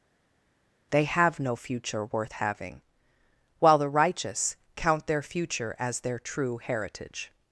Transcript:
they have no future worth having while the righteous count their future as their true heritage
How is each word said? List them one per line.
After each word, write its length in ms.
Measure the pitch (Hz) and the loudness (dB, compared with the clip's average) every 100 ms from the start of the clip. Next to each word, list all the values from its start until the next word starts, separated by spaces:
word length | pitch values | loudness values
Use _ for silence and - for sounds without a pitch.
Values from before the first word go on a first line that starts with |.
| _ _ _ _ _ _ _ _ _ | _ _ _ _ _ _ _ _ _
they 120 | 147 | 0
have 340 | 147 170 170 160 | 2 2 2 2
no 180 | 135 120 | -4 -4
future 480 | - 123 - 113 | -4 -6 -4 -6
worth 300 | 107 113 107 | -2 -4 -4
having 500 | - 104 104 95 64 _ _ _ _ _ _ _ _ | -2 -4 -4 -10 -14 _ _ _ _ _ _ _ _
while 180 | 165 151 | 6 8
the 120 | 143 | 4
righteous 640 | 147 165 - 104 - - - _ - | 4 4 2 -6 -4 -6 -6 _ -2
count 280 | 170 156 - | 2 2 0
their 160 | 151 | -2
future 540 | - 175 165 - 113 - | -2 -4 -4 -4 -6 -4
as 220 | 123 120 | -4 -4
their 200 | 123 120 | -4 -6
true 400 | - - 127 117 | -6 -4 -2 -4
heritage 760 | - 117 98 - - - - _ _ | -4 -4 -4 -10 -12 -12 -12 _ _